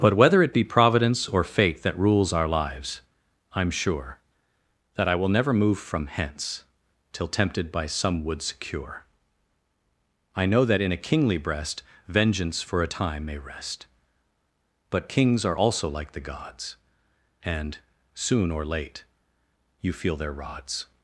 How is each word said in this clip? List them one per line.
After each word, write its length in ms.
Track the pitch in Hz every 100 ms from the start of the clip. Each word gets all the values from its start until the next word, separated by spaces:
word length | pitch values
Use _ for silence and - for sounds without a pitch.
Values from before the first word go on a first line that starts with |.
But 140 | 107
whether 260 | 98 139 190
it 120 | 160
be 100 | 120
Providence 640 | 107 - 117 113 117 123 -
Or 160 | 95
Fate 400 | 85 - 95 80
that 140 | 98 85
rules 360 | 101 104 92
our 140 | 85 78
lives, 540 | 80 73 69 69 - _ _ _ _ _
I'm 160 | 98 90
sure 500 | - - 76 67 - _ _ _ _ _ _ _ -
That 100 | 90
I 80 |
will 140 | 87 98
never 240 | 104 139
move 240 | 113 104 98
from 300 | - 82 73
hence 560 | - 76 - - - _ _ _ _ _
Till 140 | - 85
tempted 440 | - 98 - 80
by 160 | 85 78
some 360 | - 98 85
wood 180 | 78 76
secure. 640 | - - - 78 65 - _ _ _ _ _ _ _ _ _ _ _ _ _
I 120 | -
know 200 | 95 113
that 140 | 127 98
in 100 | 95
a 120 | 85
kingly 340 | - 156 131 87
breast 460 | 76 76 76 - _ - -
Vengeance 540 | 92 110 95 85 -
for 200 | - 90
a 60 |
time 400 | 82 - 90 76
may 140 | 76 73
rest; 480 | 71 - - - - _ _ _ _ _ _ _ _ _ _
But 180 | 92 -
kings 360 | - 127 120 101
are 100 |
also 320 | 82 110 - 78
like 240 | 73 76
the 160 | - 73
gods, 480 | 69 - - - - _ _ _ _ _ _
And, 340 | 90 80 76 - _ _ _
soon 380 | - - 127 87
or 140 | 78
late, 400 | 78 80 71 - _ _ _ _ _ _ _ _
you 120 | 92
feel 240 | 82 92 76
their 160 | 73
rods. 540 | 71 69 73 - - - _